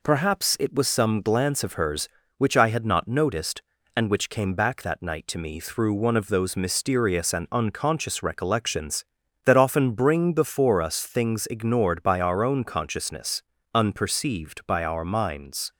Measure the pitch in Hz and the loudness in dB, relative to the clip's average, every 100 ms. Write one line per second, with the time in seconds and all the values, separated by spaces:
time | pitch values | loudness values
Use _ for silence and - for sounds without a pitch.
0 | - 143 196 190 - - 135 - 135 - | 2 2 2 0 -2 -2 -2 0 0 2
1 | 110 110 101 113 139 143 101 - 78 76 | 2 2 2 2 2 -2 -6 -2 -2 -2
2 | - _ _ _ 135 139 113 113 110 87 | -8 _ _ _ 2 6 4 4 0 0
3 | - 135 151 87 - - _ _ _ - | 0 0 0 -2 -6 -10 _ _ _ -2
4 | 110 101 - - 95 92 110 - 87 80 | 0 0 -2 -2 -2 0 -2 -2 -6 -6
5 | 87 80 - 90 80 80 - - 110 104 | -6 -8 -8 -8 -8 -8 -8 0 0 2
6 | 117 113 98 95 95 - 92 - - 127 | 2 2 2 2 2 0 -2 -2 0 2
7 | 110 87 - 87 85 120 110 - 147 160 | 2 2 0 -4 -2 0 -2 0 -2 0
8 | - - 87 - 90 113 - 82 76 - | -4 -4 -4 -4 -2 0 -2 -4 -4 -8
9 | - _ _ _ - 127 131 151 131 107 | -10 _ _ _ 4 6 6 4 0 2
10 | 131 165 175 160 151 - 131 95 80 - | 2 4 2 0 -2 2 4 4 0 -4
11 | - 123 113 110 - 117 113 120 98 85 | -4 -2 0 -2 -4 -4 0 2 2 2
12 | 98 90 90 92 123 139 117 - 76 - | 0 2 2 2 0 -2 -2 -6 -6 -6
13 | - 73 - - _ _ _ 117 107 - | -8 -8 -8 -8 _ _ _ 0 2 0
14 | 101 - 147 98 78 - - 87 82 82 | -4 -2 -2 -4 -8 -14 -4 -2 0 -4
15 | 85 110 98 73 69 - - | -2 -2 -2 -6 -10 -10 -8